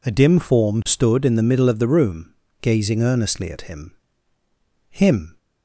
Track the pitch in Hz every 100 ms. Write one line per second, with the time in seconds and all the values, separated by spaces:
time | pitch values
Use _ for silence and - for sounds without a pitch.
0 | 131 104 143 175 - 123 107 110 - -
1 | 117 123 139 113 113 131 127 110 120 165
2 | 117 82 82 _ _ _ 117 113 104 110
3 | 120 127 110 - 87 71 - 78 78 _
4 | _ _ _ _ _ _ _ _ _ -
5 | 180 113 80 _ _ _